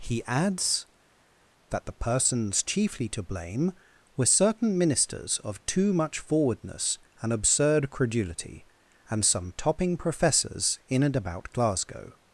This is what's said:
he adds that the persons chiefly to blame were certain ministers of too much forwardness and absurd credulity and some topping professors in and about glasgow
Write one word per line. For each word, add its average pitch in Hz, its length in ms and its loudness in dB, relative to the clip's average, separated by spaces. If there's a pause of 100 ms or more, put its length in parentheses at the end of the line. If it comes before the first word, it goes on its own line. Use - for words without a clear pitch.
he 117 240 -2
adds 175 600 0 (800)
that - 160 -4
the - 80 -10
persons 117 720 0
chiefly 196 480 -2
to - 120 -8
blame 95 520 -4 (420)
were 127 160 2
certain 214 460 4
ministers - 640 0
of 104 260 -8
too 196 260 2
much 160 260 0
forwardness 123 800 0 (220)
and 113 120 -2
absurd 143 580 2
credulity 107 760 -2 (420)
and 110 160 0
some 92 320 0
topping 175 400 0
professors - 920 0
in 131 160 2
and 139 140 2
about 92 340 -6
glasgow - 680 -2 (140)